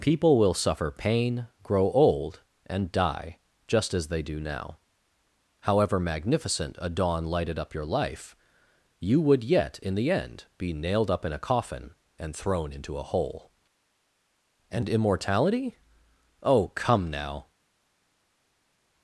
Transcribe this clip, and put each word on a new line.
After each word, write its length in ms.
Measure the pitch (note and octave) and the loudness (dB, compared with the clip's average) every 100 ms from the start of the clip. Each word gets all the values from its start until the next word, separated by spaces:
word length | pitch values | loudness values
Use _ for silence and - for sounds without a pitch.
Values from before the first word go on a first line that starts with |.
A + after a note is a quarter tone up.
People 380 | - D#3+ E3 B2+ | 2 4 6 6
will 160 | G2+ | 6
suffer 340 | E2+ F#2+ D#2+ D#2 | 4 0 0 -4
pain, 580 | - G#2 A#2 A#2+ A#2+ A#2+ _ | -2 0 0 0 -4 -8 _
grow 260 | - G2 F#2+ | 0 2 4
old, 500 | C3 C#3+ D2 D2+ - _ _ - | 6 4 4 -4 -10 _ _ -6
and 260 | F#2 F#2+ | -4 0
die 460 | F#2+ F2 - D2+ - _ _ - | 0 0 -2 -10 -16 _ _ 0
just 260 | A2+ - | 0 2
as 140 | F#2 D2+ | -2 -2
they 160 | E2 | -4
do 160 | D#2 D2+ | -4 -6
now. 400 | D2+ C#2 - - _ _ _ _ _ _ _ _ | -6 -8 -10 -16 _ _ _ _ _ _ _ _
However 360 | - G2+ G2+ G2 | 2 4 4 2
magnificent 800 | F2 D#2 F#2+ D#3 - - D2 - | 0 -2 0 -2 0 -4 -6 -6
a 80 | F2+ | -6
dawn 360 | E2 F2+ E2 | 0 0 0
lighted 340 | E2 F2 E2+ D#2 | 0 -2 -2 -4
up 160 | D#2 | -6
your 100 | D#2+ | -8
life, 520 | D2+ B2+ - - - _ _ _ _ _ _ _ | -4 -2 -4 -8 -18 _ _ _ _ _ _ _
you 200 | F2+ C#3 | 2 2
would 220 | D3 C3+ | 4 2
yet 360 | A2+ A2+ D2+ - | 4 0 0 -6
in 140 | F#2+ G2 | -4 -2
the 120 | C3 | 0
end 360 | F#3+ B1+ G#1+ - _ | -2 -4 -14 -20 _
be 160 | F2+ | -6
nailed 380 | D#2 E2 G#2 G2+ | -4 -2 0 0
up 140 | F2+ | 0
in 80 | F2 | -2
a 60 | D2 | -6
coffin 520 | - B2 - C2 C#2 _ _ _ | -2 -2 -2 -12 -14 _ _ _
and 160 | D#2+ | -10
thrown 360 | - G2 F2+ D2+ | -6 -2 -2 -2
into 260 | C#2+ C#2 C#2 | -8 -10 -10
a 60 | |
hole." 480 | C#2 F#2+ C#2 - - _ _ _ _ _ _ _ _ _ _ _ _ | -4 -2 -2 -8 -18 _ _ _ _ _ _ _ _ _ _ _ _
"And 180 | G#2+ A2 | -4 0
immortality?" 880 | A2+ G#2+ F2+ - G2 E3 B3 C4 _ _ _ _ _ _ _ | 2 2 0 0 2 2 0 -4 _ _ _ _ _ _ _
"Oh, 240 | - B2+ E2+ | 2 2 2
come, 420 | - - A2+ E2+ | -4 2 2 2
now!" 360 | C#2+ D2 D2 - _ _ _ _ _ _ _ _ _ _ _ _ _ _ _ | -4 -6 -8 -12 _ _ _ _ _ _ _ _ _ _ _ _ _ _ _